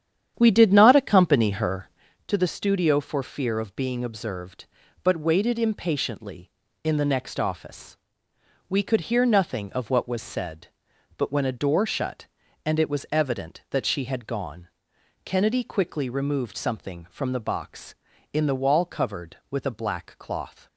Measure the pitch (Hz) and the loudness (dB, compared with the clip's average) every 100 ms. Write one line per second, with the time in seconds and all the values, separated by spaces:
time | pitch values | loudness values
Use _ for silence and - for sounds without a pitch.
0 | _ _ _ _ 233 214 214 202 214 269 | _ _ _ _ 4 8 8 10 10 8
1 | - 202 180 135 107 98 101 92 - _ | 6 4 6 4 2 0 -2 -4 -8 _
2 | _ _ - 196 175 - 202 196 165 147 | _ _ -4 -2 -2 -2 -2 2 2 2
3 | - 143 127 - 123 110 110 - 131 123 | 0 -6 -6 -4 -2 -2 -4 -4 -4 -2
4 | 123 107 110 92 90 - - _ _ _ | -6 -6 -6 -6 -10 -16 -20 _ _ _
5 | 185 165 156 175 220 226 226 214 180 151 | -2 0 0 2 0 0 -2 -2 -4 -2
6 | - 107 101 82 90 _ _ _ 160 151 | -4 -8 -10 -12 -16 _ _ _ -2 0
7 | 143 131 - - 104 90 - - - - | 0 0 -2 -4 -2 -4 -12 -18 -20 -20
8 | _ _ _ _ _ _ _ 196 196 220 | _ _ _ _ _ _ _ -2 2 -2
9 | - 240 247 208 180 117 101 127 117 127 | 2 0 4 2 2 -4 -4 -6 0 0
10 | - 120 - - 90 80 - _ _ _ | 0 -6 -6 -6 -6 -8 -20 _ _ _
11 | _ - 139 143 135 120 143 160 214 - | _ -6 -2 0 -2 -2 0 0 -2 -4
12 | 82 - - _ _ _ 156 156 156 143 | -6 -6 -20 _ _ _ -2 0 0 -2
13 | - 156 139 113 85 - _ 139 - - | -2 -2 0 -4 -6 -14 _ -4 -2 -4
14 | 123 131 110 110 82 82 90 _ _ _ | -4 -6 -4 -6 -6 -10 -20 _ _ _
15 | _ _ - 190 214 247 233 - 180 156 | _ _ -4 0 0 -2 -2 -2 -2 -2
16 | 131 131 139 143 120 - 135 113 - 87 | -4 -2 -2 -2 -4 -4 -6 -6 -8 -12
17 | 85 - 131 127 110 92 - - - - | -14 -6 -4 -4 -4 -6 -8 -16 -20 -20
18 | _ _ _ 151 147 135 135 151 175 - | _ _ _ -2 0 0 2 2 0 -4
19 | 123 95 82 - _ 139 135 110 107 87 | -4 -4 -12 -20 _ -4 -4 -4 -4 -4
20 | - - - 87 69 - _ | -10 -20 -8 -8 -8 -14 _